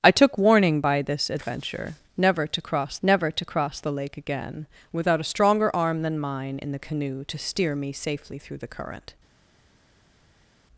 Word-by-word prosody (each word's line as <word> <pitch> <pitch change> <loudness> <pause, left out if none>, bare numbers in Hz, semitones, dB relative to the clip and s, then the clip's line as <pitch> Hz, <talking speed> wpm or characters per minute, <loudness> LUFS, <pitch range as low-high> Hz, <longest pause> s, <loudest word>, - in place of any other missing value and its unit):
I - - +12
took 275 +8 +7
warning 195 -7 +6
by 140 -1 +2
this 145 +1 -1
adventure, 155 - -6 0.2
never 180 -5 +3
to 170 - -2
cross 145 -3 -3
never 190 -5 +4
to 175 - -3
cross 150 -4 -3
the 150 - -4
lake 140 +1 -6
again 150 +1 -7 0.2
without 165 -1 +1
a - - -6
stronger 210 +3 +3
arm 165 -2 0
than 160 -1 -2
mine 135 -1 -5
in 145 -1 -7
the 140 - -6
canoe 140 -3 -6
to 155 0 -8
steer 155 -1 -1
me 140 0 -5
safely 145 -1 -6
through 70 - -12
the - - -10
current. - - -12
155 Hz, 175 wpm, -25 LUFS, 140-175 Hz, 0.2 s, I